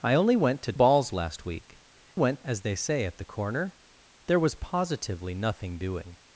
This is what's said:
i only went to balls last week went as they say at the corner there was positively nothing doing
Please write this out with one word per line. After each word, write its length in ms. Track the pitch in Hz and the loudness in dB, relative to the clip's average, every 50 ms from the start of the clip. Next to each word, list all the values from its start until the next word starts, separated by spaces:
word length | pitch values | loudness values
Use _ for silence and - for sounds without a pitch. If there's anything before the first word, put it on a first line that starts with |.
| - | 2
i 120 | 117 131 | 4 4
only 200 | 156 190 226 254 | 4 4 4 4
went 280 | 233 165 123 135 147 - | 4 4 2 0 0 -4
to 100 | - | -6
balls 400 | 107 131 123 127 143 143 127 - | 2 4 6 6 6 4 2 0
last 340 | - 92 85 80 - - - | -2 -4 -4 -4 -6 -8 -8
week 320 | 92 82 73 - - - - - _ _ - - - - | -8 -8 -8 -10 -16 -20 -20 -20 _ _ -20 -20 -10 -2
went 280 | 190 143 123 143 - - | 0 0 0 0 -2 -4
as 180 | 147 123 101 95 | -6 -6 -4 -2
they 120 | 107 98 | -4 -4
say 300 | - - - 151 139 107 | -4 -2 -2 0 0 -2
at 120 | 90 - | -2 -4
the 60 | - 98 | -8 -14
corner 520 | - - - 101 101 113 143 180 190 - - _ - - - - - _ _ - | -10 -6 -4 -4 -2 -2 -4 -4 -6 -8 -14 _ -20 -20 -20 -20 -20 _ _ 0
there 160 | - 170 175 | 2 2 4
was 140 | 160 151 - | 4 2 0
positively 800 | - - - - 180 185 170 160 - - - 98 87 92 92 90 | -2 -10 -4 -2 -2 -2 -2 -4 -6 -4 -6 -6 -6 -6 -6 -4
nothing 420 | 95 104 113 - - 104 90 90 | -2 -2 -2 -2 -2 -8 -8 -6
doing 400 | 85 90 95 92 85 - 87 87 - _ _ _ | -6 -4 -4 -4 -6 -8 -10 -18 -20 _ _ _